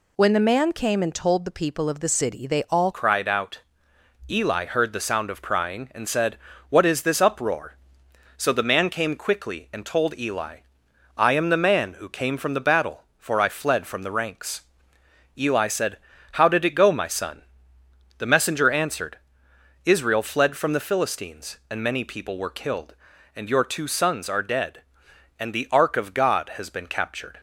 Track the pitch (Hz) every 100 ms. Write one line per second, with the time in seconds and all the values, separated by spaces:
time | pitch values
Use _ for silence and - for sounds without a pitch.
0 | _ - 202 214 220 247 320 - 226 202
1 | 170 - 175 180 180 - 151 156 156 147
2 | 156 - 123 98 131 147 - 170 185 -
3 | 113 101 101 101 95 - _ _ _ _
4 | _ _ - 208 190 87 90 123 117 104
5 | - 110 104 98 - 98 87 98 127 -
6 | 110 120 113 - - - _ 147 175 156
7 | 165 156 190 - 117 78 78 _ _ _
8 | _ _ _ - - 123 117 139 180 170
9 | 156 151 - 202 - 85 - 104 101 165
10 | 156 147 117 92 80 80 _ _ _ _
11 | _ - 113 143 165 165 180 190 101 90
12 | 101 - 131 135 147 135 139 160 120 78
13 | _ _ - 107 101 - 143 120 87 101
14 | 95 107 113 90 - - _ _ _ _
15 | _ _ _ - 139 127 107 - 110 -
16 | _ - - - 160 170 170 151 202 139
17 | 82 - 85 76 _ _ _ _ _ _
18 | _ _ 110 156 - 147 135 147 156 -
19 | 82 - _ _ _ _ _ _ - 185
20 | 120 110 107 143 143 143 156 151 - 196
21 | 151 - 87 78 - - _ 110 113 127
22 | 117 110 101 92 92 - 143 98 76 _
23 | - _ _ - 104 135 123 - 151 -
24 | 175 135 87 101 101 127 87 - _ _
25 | _ - _ _ 113 110 127 131 156 -
26 | 98 95 131 98 - - - - 87 -
27 | 90 - - -